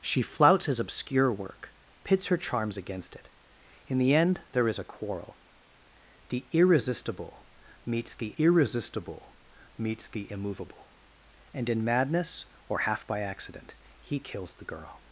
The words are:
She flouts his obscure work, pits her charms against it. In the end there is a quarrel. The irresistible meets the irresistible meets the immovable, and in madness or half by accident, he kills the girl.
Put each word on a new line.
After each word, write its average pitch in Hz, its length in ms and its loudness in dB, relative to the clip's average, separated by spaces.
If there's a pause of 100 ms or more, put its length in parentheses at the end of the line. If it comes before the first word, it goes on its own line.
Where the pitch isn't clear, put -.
She - 200 0
flouts 151 440 4
his 127 140 0
obscure 131 520 0
work, - 420 -10 (300)
pits 190 240 0
her 180 100 2
charms 110 400 -2
against 95 380 -8
it. - 140 -18 (580)
In 131 120 0
the 131 160 6
end 170 260 4 (120)
there 123 140 2
is 107 120 0
a 95 40 -8
quarrel. - 540 -8 (920)
The 123 220 -4
irresistible 127 960 2 (400)
meets 117 300 -2
the 110 220 -8
irresistible 123 1000 0 (420)
meets 110 320 -4
the 104 240 -8
immovable, 98 580 -8 (640)
and 123 160 -2
in 113 160 0
madness 139 600 0 (240)
or 104 100 0
half - 280 -2
by 104 140 -2
accident, 95 540 -8 (260)
he 143 180 -6
kills 95 360 -10
the 95 100 -18
girl. 80 360 -12 (100)